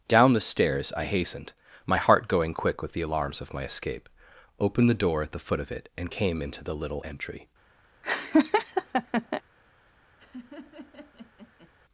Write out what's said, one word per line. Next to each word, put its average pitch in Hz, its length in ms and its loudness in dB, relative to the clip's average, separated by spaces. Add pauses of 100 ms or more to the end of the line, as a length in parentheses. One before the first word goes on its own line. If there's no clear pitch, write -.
Down 120 260 8
the 110 80 4
stairs 73 520 0
I 80 120 -4
hastened, 85 480 -4 (320)
my 95 120 2
heart 90 320 6
going 82 260 0
quick - 280 -2
with 76 120 -8
the 85 80 -4
alarms 78 400 -2
of 78 120 -12
my 69 100 -6
escape, - 460 -6 (500)
opened 110 300 4
the 113 60 4
door 85 260 0
at 76 120 -6
the - 60 -8
foot - 200 -2
of 73 120 -8
it - 260 -10
and 87 140 -8
came 85 320 -2
into 71 220 -6
the 80 120 -6
little 73 280 -6
entry. - 460 -12 (4000)